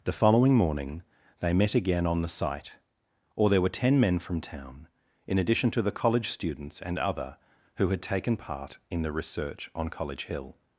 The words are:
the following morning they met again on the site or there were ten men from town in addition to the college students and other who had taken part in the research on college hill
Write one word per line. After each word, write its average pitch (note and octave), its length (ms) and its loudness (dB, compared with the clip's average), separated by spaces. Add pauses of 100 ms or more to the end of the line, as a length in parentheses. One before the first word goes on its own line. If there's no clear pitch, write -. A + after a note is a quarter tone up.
the - 80 -2
following A#2+ 440 6
morning D2+ 480 0 (380)
they E2+ 120 2
met G2 220 4
again F2 320 2
on E2+ 160 0
the E2 40 -4
site D2 460 -6 (640)
or G#2 160 4
there F#2+ 100 6
were F2+ 80 2
ten C3 300 2
men F#2 180 4
from F2 240 -4
town C#2 460 -14 (400)
in F#2+ 100 2
addition A2 340 2
to A2+ 120 0
the G2+ 80 2
college A#2 380 0
students D2 520 -6
and F2 180 -4
other C#2+ 380 -4 (400)
who F#2 140 2
had F#2 120 -2
taken G#2 360 -2
part C#2 400 -10 (120)
in E2+ 120 -2
the D#2 100 -2
research D2+ 640 -6
on D#2+ 140 -4
college C#2+ 360 -8
hill C2+ 300 -8 (220)